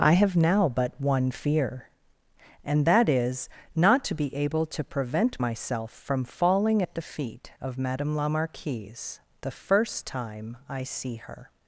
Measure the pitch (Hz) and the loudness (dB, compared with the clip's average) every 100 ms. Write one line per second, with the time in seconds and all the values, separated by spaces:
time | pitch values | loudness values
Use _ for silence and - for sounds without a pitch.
0 | - 175 202 175 160 202 165 120 123 - | 6 6 4 4 4 4 2 2 -2 0
1 | 139 135 127 - 147 156 127 127 - _ | 0 2 0 0 0 0 0 -4 -14 _
2 | _ _ _ _ - - - 151 147 202 | _ _ _ _ -20 -14 -2 2 4 4
3 | 202 131 120 127 - - - 160 180 262 | 4 2 0 -4 -12 -18 -6 2 4 4
4 | - 151 147 143 147 156 160 - 143 143 | 0 -4 -2 -2 -2 -2 -2 -4 -4 -4
5 | 127 151 240 - 120 113 - 117 113 - | -2 0 0 0 -2 -2 -4 -6 -6 -12
6 | - 135 123 - 175 196 214 220 180 - | -4 -2 -4 0 2 2 2 2 0 -4
7 | - - 123 - - - 131 127 131 127 | -8 -6 -6 -8 -20 -10 -8 -4 -4 -2
8 | 147 151 147 156 160 - 156 120 101 120 | -2 0 0 0 -2 -6 -6 -6 -6 -12
9 | - - _ _ 139 - - 196 226 - | -14 -14 _ _ -10 -10 2 2 2 -6
10 | - 131 113 107 110 120 135 139 127 - | -8 -6 -6 -8 -10 -12 -8 -8 -6 -8
11 | 131 113 - - - _ | -8 -8 -10 -16 -18 _